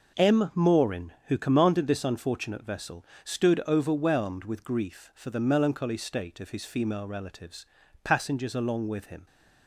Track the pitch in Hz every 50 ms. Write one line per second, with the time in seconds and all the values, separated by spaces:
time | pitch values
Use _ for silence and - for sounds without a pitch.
0 | _ _ _ - 180 202 220 220 208 170 - 180 170 175 175 160 135 104 92 87
1 | 87 87 - _ _ - 139 - - 139 131 143 165 180 175 175 151 131 143 -
2 | - 135 120 113 - 135 120 - - - 104 - - 110 104 95 - - 87 87
3 | _ _ - - _ - - - - 180 170 170 - - 156 156 139 156 156 147
4 | 147 165 156 131 107 95 92 92 92 104 113 104 _ - 123 117 107 90 - -
5 | - - _ _ - 131 110 120 117 123 143 147 147 147 139 - 135 120 113 110
6 | - - - 123 92 87 _ - 98 - - 104 - - - 120 117 107 107 101
7 | 101 98 101 101 98 90 - - 92 85 - - - _ _ _ _ _ _ _
8 | _ - 160 135 - - 143 123 127 117 - 127 120 120 117 117 113 107 107 101
9 | - - 87 80 90 _ _ _ _ _ _ _ _